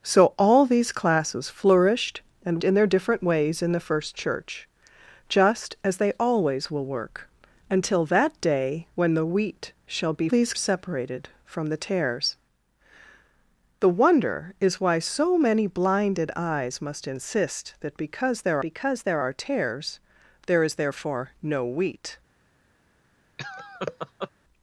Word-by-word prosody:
So 185 -3 +6
all 230 +8 +8
these 240 -2 +2
classes 160 - 0
flourished 195 +4 +3 0.2
and 170 -3 -2
in 190 - +3
their 210 +1 +6
different 190 +2 +1
ways 165 -1 +1
in 170 0 +1
the 170 - 0
First 155 -2 -3
Church; - - -6 0.6
just 200 +3 +3
as 190 -2 0
they 205 -1 +1
always 185 - +1
will 145 -2 -4
work, 135 0 -9 0.4
until 185 -2 +2
that 205 - +2
day 145 0 -1
when 170 -2 +2
the 160 0 +1
wheat 195 +4 -3
shall 160 -3 -2
be 160 +1 -2
these 240 +6 +2
separated 160 -10 -3 0.2
from 160 -2 -7
the 155 - -2
tares. 155 -8 -1 1.4
The 190 - +6
wonder 205 - +3
is 190 -2 +2
why 175 -3 +2
so 300 - +1
many 220 -9 +3
blinded 190 -2 0
eyes 150 -7 -3
must 145 -1 -9
insist 140 - -4
that 150 -2 -9
because 225 - -3
there 165 -7 0
because 245 - -4
there 170 -6 0
are 130 -2 -1
tares, 265 - -4 0.5
there 170 -3 +4
is 155 0 -2
therefore 140 -3 -4
no 145 -5 -3
wheat. 185 - -5
175 Hz, 135 wpm, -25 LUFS, 155-205 Hz, 1.4 s, all